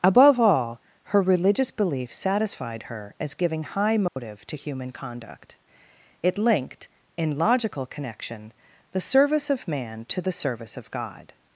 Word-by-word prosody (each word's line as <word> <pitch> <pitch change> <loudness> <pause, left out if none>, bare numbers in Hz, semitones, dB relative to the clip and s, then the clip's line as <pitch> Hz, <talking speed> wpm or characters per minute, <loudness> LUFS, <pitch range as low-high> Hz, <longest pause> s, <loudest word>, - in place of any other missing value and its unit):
Above 250 +8 +8
all, 130 - +3 0.2
her 205 -1 +3
religious 190 +7 +3
belief 140 - -2
satisfied 190 - -1
her 105 -3 -10
as 145 - -3
giving 160 -3 -1
high 210 +7 0
motive 130 - -4
to 155 - -5
human 135 -3 -7
conduct. 120 -2 -12 0.7
It 180 +3 +1
linked, 210 - 0 0.3
in 155 -3 -1
logical 215 - +1
connection, 115 -5 -9 0.4
the 185 - -1
service 290 +5 +5
of 275 -7 -1
man 115 -7 -5
to 120 +10 -2
the 185 - -2
service 120 - 0
of - - -11
God. - - -8
160 Hz, 145 wpm, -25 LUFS, 125-205 Hz, 0.7 s, Above